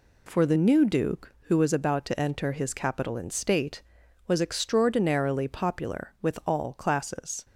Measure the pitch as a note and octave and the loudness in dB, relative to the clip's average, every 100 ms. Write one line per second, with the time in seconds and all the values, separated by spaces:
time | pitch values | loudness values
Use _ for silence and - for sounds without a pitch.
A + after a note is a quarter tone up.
0 | _ _ - F3 D#3 D#3+ F#3+ D4+ B3+ D3 | _ _ -4 0 4 4 6 6 4 2
1 | - - - _ - D#3+ D#3 D#3 D3 C#3+ | 0 -4 -10 _ 0 2 4 2 0 -2
2 | - B2+ D3 C#3+ C#3+ C#3+ C3+ - C3+ C3 | -2 -2 -2 -2 -4 -4 -6 -4 -4 -4
3 | B2+ A#2 F2 - - F#3 C#3 - _ _ | -6 -6 -6 -6 0 0 -2 -10 _ _
4 | _ _ - F3 E3 - - A3+ A#3 A#3 | _ _ -2 0 0 -4 0 2 4 2
5 | F3 C#3+ C#3 C3+ C3+ - F3+ - - - | 2 2 0 -2 -4 -4 -4 -4 -8 -8
6 | - _ D#3+ D#3 - D#3 C3+ - - C#3+ | -10 _ -4 -4 -4 -2 -4 -4 -2 -2
7 | - - - - - | -4 -12 -10 -12 -12